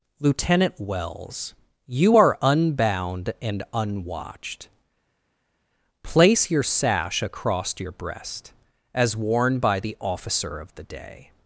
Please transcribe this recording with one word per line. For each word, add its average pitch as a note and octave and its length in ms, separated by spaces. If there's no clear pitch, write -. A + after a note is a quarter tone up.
Lieutenant E3+ 600
Wells, F2+ 760
you E3 300
are F#3 260
unbound A2 1000
and G2+ 220
unwatched. G2 920
Place F3+ 480
your D3 120
sash F#2 580
across G2 580
your F2 120
breast, - 640
as A#2+ 220
worn A#2+ 440
by G#2 200
the G#2+ 220
officer F2 580
of - 160
the D#2+ 80
day. - 480